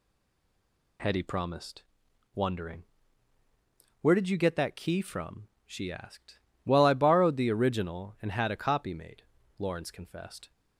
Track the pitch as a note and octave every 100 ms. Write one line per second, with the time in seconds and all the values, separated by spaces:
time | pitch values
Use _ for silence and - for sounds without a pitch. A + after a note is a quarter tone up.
0 | _ _ _ _ _ _ _ _ _ _
1 | G2+ F#2+ F2 F#2+ F2 D#2+ - - _ _
2 | _ _ _ - F#2+ F2+ E2 E2 - _
3 | _ _ _ _ _ _ _ _ _ _
4 | D3 F#3 F#3 F#3+ E3 D#3+ C3 - - F3+
5 | F#3+ F#2+ E2 G2 G#2+ _ _ - F#2 E2+
6 | - - - - _ _ A#2+ C#3 C#3+ C3
7 | D3 E3+ F3+ C3+ B2 G#2+ B2+ A2+ F2+ F2
8 | G2 - G#2 G2 A2+ G2+ - C#3+ G2 E2
9 | D#2+ - _ _ _ - G2 F2 E2+ -
10 | F2+ F2+ F2 - - _ _